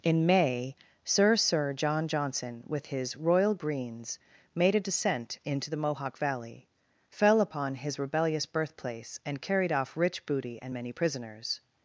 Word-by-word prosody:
In 165 -1 +4
May 135 -8 +3 0.3
Sir 210 +3 +6
Sir 150 -9 +3
John 155 +3 0
Johnson 135 -6 -3
with 150 -1 -5
his 130 -2 -4
'Royal 180 +8 +4
Greens' 130 - -5 0.4
made 180 +3 +5
a 215 - +5
descent 165 - -1
into 140 0 -3
the 160 - -3
Mohawk 145 -3 -3
valley, 125 -6 -4 0.4
fell 210 +1 +6
upon 145 -8 -2
his 140 +1 -5
'rebellious 155 +2 0
birthplace,' 155 -7 -5
and 140 -2 -5
carried 190 -1 +1
off 135 0 -1
rich 175 +2 0
booty 130 -5 -3
and 130 +1 -9
many 120 -1 -7
prisoners. 120 -8 -3
145 Hz, 150 wpm, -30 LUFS, 130-165 Hz, 0.4 s, Sir